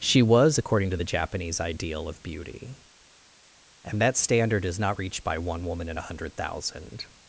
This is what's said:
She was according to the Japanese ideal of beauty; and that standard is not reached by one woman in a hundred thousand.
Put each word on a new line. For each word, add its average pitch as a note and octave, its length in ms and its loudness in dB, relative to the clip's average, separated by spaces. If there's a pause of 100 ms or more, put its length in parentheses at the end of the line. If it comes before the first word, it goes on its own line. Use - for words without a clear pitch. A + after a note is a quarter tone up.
She B2+ 200 6
was A#2+ 340 6
according G2 320 2
to F2+ 80 -2
the F2 80 -2
Japanese E2+ 560 -2
ideal D#2+ 480 -4
of D#2+ 160 -10
beauty; F2 540 -12 (1080)
and G#2 160 -2
that B2 160 4
standard A2 480 2
is F2+ 160 -2
not G2+ 180 0
reached F#2 260 -6
by D#2+ 140 -2
one E2+ 300 -4
woman E2 240 -4
in E2 80 -6
a D#2+ 60 -6
hundred D#2+ 340 -8
thousand. E2 720 -8 (200)